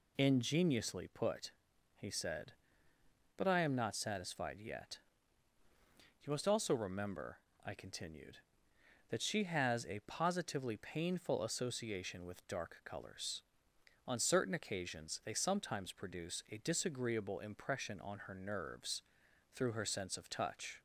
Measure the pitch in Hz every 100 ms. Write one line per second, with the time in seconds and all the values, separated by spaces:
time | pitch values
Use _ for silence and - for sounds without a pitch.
0 | _ - 139 135 117 151 180 120 - 92
1 | 82 - 110 71 - - _ _ _ -
2 | 104 - 90 78 - - _ _ - _
3 | - _ _ - 190 180 160 127 110 -
4 | - 98 - - 80 78 110 60 - -
5 | _ _ _ _ _ _ - _ _ -
6 | - _ - 143 196 214 - 135 98 95
7 | 101 82 62 - _ _ 104 101 98 -
8 | 85 78 - - _ _ _ _ - -
9 | _ 113 - 214 185 165 127 120 117 104
10 | - - 170 180 160 147 131 104 - 151
11 | 170 180 - 131 110 - 123 - 113 95
12 | 90 92 87 90 - 95 85 - - 78
13 | 57 - - - _ _ _ _ - _
14 | - 120 - 180 196 180 - 98 87 82
15 | 78 - - 107 - 202 - 107 90 -
16 | 95 90 85 - - 107 160 170 190 131
17 | 123 113 101 98 107 101 - 131 - 101
18 | - 101 - 95 95 104 71 62 - -
19 | _ _ - - _ - 127 113 101 -
20 | 95 - - - 85 - - -